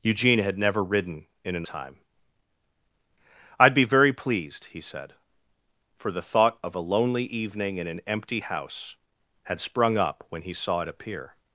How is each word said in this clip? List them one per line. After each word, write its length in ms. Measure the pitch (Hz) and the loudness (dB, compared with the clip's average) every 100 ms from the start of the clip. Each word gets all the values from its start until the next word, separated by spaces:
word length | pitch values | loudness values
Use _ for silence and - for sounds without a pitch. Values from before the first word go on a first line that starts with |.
Eugene 360 | 113 107 123 117 | 2 2 4 4
had 180 | 98 95 | 2 2
never 260 | 104 104 | 2 2
ridden 440 | 95 101 90 78 - _ | 2 0 0 -12 -16 _
in 100 | 98 | -6
an 120 | 87 | -6
time. 340 | 82 76 67 67 _ _ _ _ _ _ _ _ _ _ _ _ _ - - - | -6 -10 -12 -16 _ _ _ _ _ _ _ _ _ _ _ _ _ -20 -20 4
"I'd 140 | 131 | 6
be 100 | 135 | 6
very 280 | 120 135 139 | 4 6 6
pleased," 540 | 131 131 110 73 - - | 2 -2 -2 -4 -14 -14
he 140 | 82 | -14
said, 340 | - 69 69 _ _ _ _ _ _ _ _ _ | -12 -12 -14 _ _ _ _ _ _ _ _ _
for 140 | 110 | -6
the 140 | 87 | -6
thought 340 | - 113 113 - | 0 4 4 2
of 100 | 87 | -8
a 60 | 90 | -6
lonely 440 | 85 101 123 123 127 | 0 2 2 0 -4
evening 520 | 117 110 104 101 95 | -6 -6 -4 -4 -4
in 80 | 87 | -6
an 140 | 82 - | -8 -6
empty 320 | 107 - 117 | -6 -4 -8
house 580 | - 82 69 - - - _ _ _ _ | -4 -8 -8 -12 -14 -18 _ _ _ _
had 160 | - 87 | -8 -6
sprung 380 | - 123 113 110 | -4 2 2 4
up 280 | 82 - - | 0 -2 -12
when 140 | 82 | -10
he 100 | 85 | -10
saw 280 | 87 - 87 | -8 -4 -2
it 60 | 80 | -4
appear. 480 | - - 90 65 _ _ | -8 -12 -10 -12 _ _